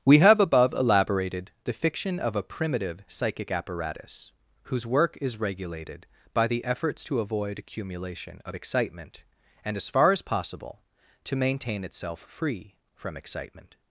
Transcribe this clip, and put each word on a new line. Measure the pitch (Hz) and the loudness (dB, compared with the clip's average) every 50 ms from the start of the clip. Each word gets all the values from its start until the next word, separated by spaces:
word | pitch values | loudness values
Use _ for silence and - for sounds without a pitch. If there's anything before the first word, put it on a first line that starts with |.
| _ | _
We | 131 143 | 10 8
have | 147 170 202 220 208 | 10 10 8 8 8
above | 202 165 139 127 127 131 - | 6 4 6 4 4 4 2
elaborated | - 131 120 104 98 95 - 101 95 92 92 92 90 92 - _ _ _ | 0 4 6 6 4 4 4 0 0 0 -2 -4 -8 -10 -10 _ _ _
the | - 113 | -8 -4
fiction | - - 160 - - - 196 180 175 | 0 -2 -2 -2 -2 -6 -4 -4 -2
of | - 117 107 | -4 -2 -2
a | 104 | -2
primitive | 95 _ - - 160 160 143 113 101 90 82 95 101 | -4 _ -6 -6 -4 -2 -2 -2 -2 -4 -6 -10 -12
psychic | _ - - 127 113 - - 104 - | _ -6 -2 -2 -2 -2 -4 -6 -4
apparatus, | 92 87 - - 90 85 82 78 78 - - - - - - - _ _ _ _ _ _ _ | -4 -4 -4 -4 -6 -4 -4 -6 -6 -8 -12 -16 -16 -16 -16 -18 _ _ _ _ _ _ _
whose | - 135 123 110 | -4 -4 -4 -2
work | 113 123 139 165 165 - - | 0 2 2 2 0 -2 -6
is | 143 131 110 107 | -6 -6 -4 -2
regulated | 110 98 98 92 92 85 85 82 80 76 76 82 - _ _ _ _ _ _ | -4 -4 -4 -6 -8 -8 -8 -8 -10 -12 -14 -16 -18 _ _ _ _ _ _
by | 113 113 | 2 2
the | 113 117 117 - | 2 0 -2 0
efforts | 123 123 - - 156 - - - | -2 -2 -2 -2 -4 -4 -4 -4
to | - 143 120 | -2 0 -2
avoid | 104 98 110 104 104 101 101 - | 0 0 -2 -2 -2 -4 -6 -10
accumulation | - - - 117 101 95 90 90 90 90 90 - - 85 82 82 _ | -12 -10 -10 -8 -8 -6 -6 -6 -6 -6 -8 -10 -12 -14 -14 -14 _
of | - 107 | -10 -10
excitement | 110 - - - 127 120 - - 85 80 - - - _ _ _ _ _ _ _ _ _ | -8 -6 -2 0 0 0 0 -4 -14 -16 -16 -18 -20 _ _ _ _ _ _ _ _ _
and | 107 104 | -4 -4
as | 98 - - | -4 -4 0
far | - 131 143 180 | 4 6 6 6
as | 196 185 | 4 2
possible | - - - 95 87 - - - - 62 - _ _ _ _ _ _ _ _ _ _ | -2 -2 -2 -2 0 -2 -6 -8 -12 -14 -14 _ _ _ _ _ _ _ _ _ _
to | - 143 | -4 -2
maintain | 131 131 131 135 135 - 123 107 101 | 0 0 0 0 -2 -4 -4 -4 -4
itself | 95 92 - - - 87 85 - | -6 -6 -8 -6 -6 -6 -8 -8
free | - - - - 165 151 120 92 95 101 _ _ _ _ _ | -12 -20 -8 -4 -4 -2 -2 -4 -8 -16 _ _ _ _ _
from | _ - 98 80 | _ -10 -8 -8
excitement. | 73 - - - 80 67 - _ - - _ - _ _ _ | -8 -8 -6 -6 -6 -6 -8 _ -20 -20 _ -20 _ _ _